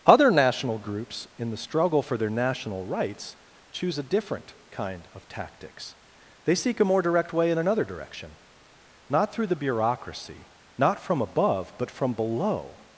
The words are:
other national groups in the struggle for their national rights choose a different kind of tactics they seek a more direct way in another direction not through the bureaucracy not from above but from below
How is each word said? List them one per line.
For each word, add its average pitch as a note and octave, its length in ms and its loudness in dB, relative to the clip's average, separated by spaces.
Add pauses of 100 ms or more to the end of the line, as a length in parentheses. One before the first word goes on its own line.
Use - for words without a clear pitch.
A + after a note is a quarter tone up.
other B3+ 260 10
national C3 480 2
groups G#2 480 -8 (100)
in A#2 140 -4
the G#2+ 60 -6
struggle D#3 440 0
for B2+ 160 -4
their G#2+ 120 0
national A2+ 560 -2
rights A#2 500 -6 (380)
choose E3+ 260 -4
a C#3+ 40 -6
different D3+ 520 -4 (160)
kind F#2+ 420 -8
of - 140 -18
tactics - 680 -14 (480)
they E3+ 100 4
seek A#3 240 -2
a G#3 60 4
more F#3+ 160 4
direct F3 320 0
way E3 180 2
in D#3+ 80 0
another F#3 240 0
direction D#2+ 540 -10 (720)
not E3+ 240 2
through A3+ 140 -2
the E3 160 -2
bureaucracy A2+ 840 -2 (300)
not D#3+ 240 2
from D#3 200 -2
above A2 560 0
but B2 140 -4
from B2+ 220 -2
below A2+ 680 -2 (180)